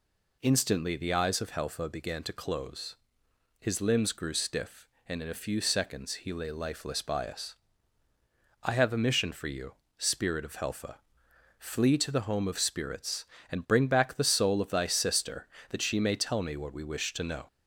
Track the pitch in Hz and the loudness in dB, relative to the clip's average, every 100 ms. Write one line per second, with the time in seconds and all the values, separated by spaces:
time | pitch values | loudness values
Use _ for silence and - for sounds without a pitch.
0 | _ _ _ _ 127 131 - 95 85 82 | _ _ _ _ 4 4 4 2 2 -2
1 | 85 87 90 92 107 - 76 - 82 80 | 2 2 2 0 -2 -4 -4 -4 -6 -4
2 | 87 80 - - - 78 65 - - - | -6 -6 -6 -8 -4 -4 -4 -10 -12 -14
3 | _ _ _ _ _ _ - 92 101 117 | _ _ _ _ _ _ -4 0 2 2
4 | 107 - 82 76 - 78 57 - - _ | 2 -2 -4 -2 -2 -4 -6 -14 -20 _
5 | - 87 80 82 - 104 - 98 90 69 | -8 -6 -6 -6 -2 0 2 0 0 -6
6 | 67 - 92 85 80 78 80 78 73 69 | -8 -8 -6 -6 -6 -4 -6 -6 -6 -6
7 | - 71 55 - - - _ _ _ _ | -2 -4 -4 -8 -12 -14 _ _ _ _
8 | _ _ _ _ _ _ - 117 120 113 | _ _ _ _ _ _ -2 2 2 4
9 | 120 127 90 - 76 67 65 - _ _ | 2 2 0 -4 -6 -6 -10 -14 _ _
10 | - - 95 80 73 - 69 - - - | -2 0 0 0 -4 -4 -4 -4 -12 -14
11 | _ _ _ _ _ _ - - 123 147 | _ _ _ _ _ _ -6 4 6 6
12 | 143 135 110 104 98 90 - - 71 65 | 2 0 0 0 0 0 -2 -2 -6 -6
13 | - - - - - 90 - 117 131 131 | -6 -6 -8 -20 -6 -6 4 4 6 4
14 | 131 - - - 101 101 95 92 87 - | 2 2 4 6 4 4 2 0 2 2
15 | 98 - - - - - - 113 - 107 | 2 2 0 -10 -12 -20 -8 -2 0 2
16 | 104 104 - 117 87 73 73 73 76 73 | 2 2 0 0 0 -2 -6 -6 -4 -2
17 | - - 85 76 - _ | -2 -2 -4 -4 -8 _